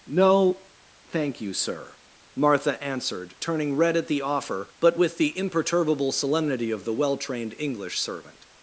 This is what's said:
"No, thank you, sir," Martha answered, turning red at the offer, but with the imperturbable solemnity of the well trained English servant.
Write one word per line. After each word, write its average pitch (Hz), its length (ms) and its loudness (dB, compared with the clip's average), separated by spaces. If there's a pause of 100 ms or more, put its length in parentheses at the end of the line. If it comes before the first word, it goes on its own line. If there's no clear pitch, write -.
"No, 190 580 4 (420)
thank 147 340 -4
you, 101 120 -4
sir," 82 440 -6 (380)
Martha 143 480 2
answered, 120 560 -6
turning 151 360 -2
red 165 200 2
at 160 120 0
the 147 120 0
offer, 139 600 -4
but 170 200 4
with 170 200 2
the 151 200 0
imperturbable 160 760 0
solemnity 139 580 0
of 101 140 -4
the 113 80 -2
well 139 240 0
trained 117 420 -6
English 110 400 -4
servant. 82 480 -8 (160)